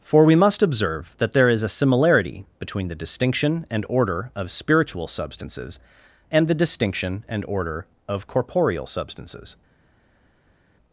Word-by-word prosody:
For 155 +1 +6
we 160 +1 +7
must 200 +4 +5
observe 100 - -1
that 115 - -1
there 130 -3 +6
is 115 -2 +2
a 110 - -1
similarity 125 - +3
between 95 -3 -6
the 85 - -9
distinction 130 - 0
and 110 -3 -4
order 120 -2 -1
of 95 -2 -4
spiritual 140 - +1
substances - - -5 0.5
and 160 0 +4
the 170 - +2
distinction 110 - +1
and 105 -3 -5
order 85 -5 -5 0.2
of 100 0 -6
corporeal - - -1
substances. - - -6
115 Hz, 135 wpm, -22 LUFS, 95-155 Hz, 0.5 s, we